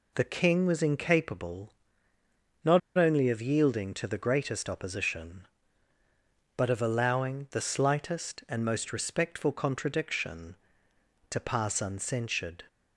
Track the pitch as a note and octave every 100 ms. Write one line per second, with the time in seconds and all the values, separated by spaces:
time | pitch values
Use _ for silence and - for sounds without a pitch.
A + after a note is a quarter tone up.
0 | _ - B2+ - F3+ E3+ F#3 E3 D#3 C#3+
1 | - E3+ D#3 F#2+ F2 F2+ G#2 _ _ _
2 | _ _ _ _ _ _ D#3 F3+ _ F3+
3 | E3 D3+ B2+ A2 A#2 D3 D3 A2+ G2 G2
4 | G2+ G#2 A#2+ C#3 - A2 - F2+ F#2+ F#2
5 | - E2 E2+ F#2 - _ _ _ _ _
6 | _ _ _ _ _ - B2+ A#2+ A#2 A2+
7 | B2 B2+ C3 C3+ C#3+ A#2 - - C#3 D3
8 | - E3+ - - - A2+ A2+ A2 - A2
9 | - - E3+ - D3+ - C#3+ B2+ D3 D#3
10 | D3+ - - E2 E2 F#2 _ _ _ _
11 | _ _ _ - - A#2+ G#2+ - G2+ G2
12 | - B2 A#2 - E2+ F2 - _ _